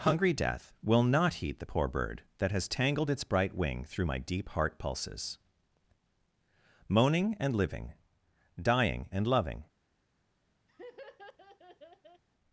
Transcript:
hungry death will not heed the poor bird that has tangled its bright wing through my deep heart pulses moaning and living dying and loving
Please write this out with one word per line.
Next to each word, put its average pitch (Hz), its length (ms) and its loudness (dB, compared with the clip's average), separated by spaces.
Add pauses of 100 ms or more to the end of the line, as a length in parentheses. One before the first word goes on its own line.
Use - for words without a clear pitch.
hungry 170 320 2
death 60 480 -2
will 113 220 6
not 147 320 4
heed 73 240 -6
the - 80 -8
poor 71 240 0
bird 60 340 -4 (140)
that 95 140 0
has 95 180 -2
tangled 143 400 0
its 139 160 -2
bright 95 300 0
wing 67 280 -2
through 90 220 -4
my 69 160 0
deep 90 300 -6
heart 80 280 0
pulses - 640 -8 (1500)
moaning 160 500 4
and 135 160 -2
living 71 380 -2 (680)
dying 95 520 2
and 98 120 -2
loving 85 380 0 (3000)